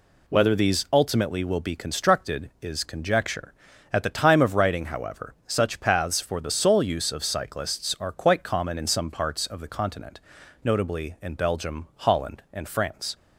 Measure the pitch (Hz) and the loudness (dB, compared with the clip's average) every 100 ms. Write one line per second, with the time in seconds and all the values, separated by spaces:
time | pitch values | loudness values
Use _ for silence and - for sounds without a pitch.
0 | _ _ _ 107 107 104 98 95 - 143 | _ _ _ 4 4 4 4 2 2 4
1 | 147 117 95 92 90 90 87 85 85 - | 4 2 2 -2 0 -2 -2 -6 -6 0
2 | - 180 - 73 87 _ 87 78 - 82 | 4 4 2 -6 -8 _ -8 -6 -6 -6
3 | 85 110 - - - _ - - _ 104 | 0 0 0 -10 -12 _ -20 -20 _ -2
4 | 98 - 156 156 120 98 95 87 80 67 | -2 4 6 6 6 4 2 2 -4 -6
5 | 53 - - _ - - 113 - - 90 | -8 -10 -16 _ -6 0 0 0 2 2
6 | 85 - - 90 78 - 185 208 107 82 | 2 -4 -4 -6 -4 0 4 4 2 -2
7 | - 76 - 76 - 71 73 - - - | -4 -4 -4 -4 -6 -8 -6 -6 -6 -6
8 | 92 - 170 175 - 90 87 82 80 - | -6 2 2 2 0 -2 -2 -4 -2 -2
9 | 85 - 80 78 - 95 80 - 104 - | -2 -2 -4 -2 -8 -8 -10 -6 -6 -6
10 | 52 - _ - - _ 120 107 90 85 | -16 -18 _ -20 -20 _ -2 0 0 -4
11 | 78 90 90 80 87 85 85 78 82 _ | -6 -8 -10 -2 0 0 -4 -8 -12 _
12 | - 82 67 - _ 98 90 - 85 - | 2 2 -2 -12 _ -10 -6 -4 -4 -6
13 | - - _ | -10 -12 _